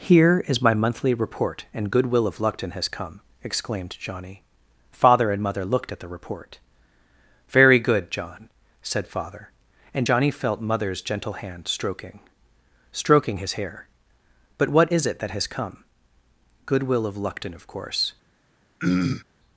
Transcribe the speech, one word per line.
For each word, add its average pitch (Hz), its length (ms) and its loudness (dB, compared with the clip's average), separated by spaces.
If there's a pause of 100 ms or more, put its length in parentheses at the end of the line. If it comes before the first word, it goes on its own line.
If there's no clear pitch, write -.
''Here 170 460 6
is 123 140 0
my 113 100 6
monthly 117 400 0
report 113 520 -2 (100)
and 104 160 -4
'Goodwill 123 340 2
of 92 140 -4
Luckton' 107 320 -2
has 90 180 -6
come,'' 90 320 -10 (220)
exclaimed 98 560 -6
Johnny. 95 420 -12 (500)
Father 120 380 6
and 101 140 -2
mother 98 200 -4
looked 110 280 -2
at 95 80 -10
the 90 80 -12
report. 87 500 -12 (920)
"Very 131 280 8
good, 110 320 0
John," 87 400 -10 (320)
said 101 240 -4
Father; 92 460 -10 (420)
and 131 140 -2
Johnny 131 260 2
felt 110 300 -4
Mother's 107 400 -2
gentle 104 320 -6
hand 90 340 -12
stroking - 540 -6 (720)
stroking 135 460 2
his 92 140 -6
hair. - 360 -8 (680)
"But 139 120 0
what 160 240 4
is 160 140 2
it 101 140 -4
that 104 100 -6
has 101 160 -4
come?"" - 380 -8 (840)
'Goodwill 131 400 0
of 101 100 -6
Luckton', 98 380 -6
of - 120 -20
course." - 460 -6 (1400)